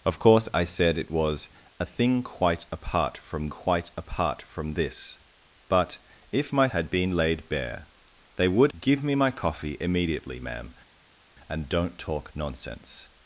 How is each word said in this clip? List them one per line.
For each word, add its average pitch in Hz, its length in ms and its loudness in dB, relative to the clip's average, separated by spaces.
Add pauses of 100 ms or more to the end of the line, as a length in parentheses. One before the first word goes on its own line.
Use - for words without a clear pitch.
Of 92 140 0
course 110 360 8
I 87 100 2
said 85 340 2
it - 140 -6
was 78 360 0 (320)
"a 90 60 -2
thing 123 380 0
quite 87 480 0
apart - 480 -2
from 76 300 -6
quite 87 480 -2
apart - 480 -4
from 78 300 -8
this," - 480 -4 (480)
but 90 280 2 (340)
if 139 220 -2
my 135 160 4
had 85 200 -2
been 90 280 0
laid 82 320 0
bare, 64 400 -6 (480)
they 90 120 2
would 120 300 4
"Give 139 240 2
me 143 120 0
my 139 160 2
coffee 80 500 -4
immediately, 80 600 0
ma'am, 60 340 -10 (720)
and 78 220 -6
don't 87 300 0
talk - 360 -6
nonsense." - 760 -8 (160)